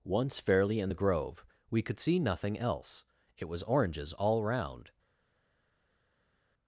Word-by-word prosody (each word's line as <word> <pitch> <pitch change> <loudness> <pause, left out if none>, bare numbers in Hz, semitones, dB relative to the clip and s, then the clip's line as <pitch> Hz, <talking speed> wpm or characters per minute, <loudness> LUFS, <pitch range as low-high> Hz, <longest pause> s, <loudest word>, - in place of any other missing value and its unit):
Once 125 +8 -1
fairly 100 +3 +4
in 95 -2 -1
the 95 - -2
grove, 95 0 0 0.3
we 115 -1 +2
could - - -6
see 175 +3 +3
nothing 105 -9 -1
else: 120 0 -4 0.3
it - - -8
was 85 +3 -6
oranges 85 - +1
all 110 +2 +1
round. 110 - -3
105 Hz, 135 wpm, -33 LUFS, 95-115 Hz, 0.3 s, fairly